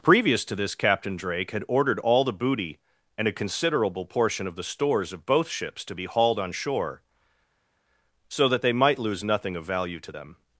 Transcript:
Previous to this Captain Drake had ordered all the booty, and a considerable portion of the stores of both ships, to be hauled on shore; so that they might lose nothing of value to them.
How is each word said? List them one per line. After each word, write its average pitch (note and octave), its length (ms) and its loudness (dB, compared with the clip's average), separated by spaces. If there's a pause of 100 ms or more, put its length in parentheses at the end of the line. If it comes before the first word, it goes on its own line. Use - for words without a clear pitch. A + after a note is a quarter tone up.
Previous E3+ 440 6
to A2+ 100 -6
this G2 180 -2
Captain G2+ 420 0
Drake F2+ 360 -4
had G#2+ 160 -4
ordered B2+ 320 2
all B2 240 4
the C3 100 0
booty, G2+ 460 -4 (400)
and A2 80 0
a G#2+ 40 2
considerable G2+ 760 -2
portion A2 400 0
of E2+ 80 -8
the F2 80 -10
stores G#2+ 500 -2
of E2 140 -12
both D#3 200 2
ships, - 380 -8
to - 80 -10
be F2 120 -8
hauled A#2 340 2
on F#2 120 -4
shore; F2+ 520 -4 (1200)
so C#3 220 2
that B2 120 2
they B2 120 4
might C3 260 4
lose G#2 240 -2
nothing G#2 320 0
of E2 80 -6
value F2+ 380 -4
to E2 100 -14
them. D2+ 280 -14 (220)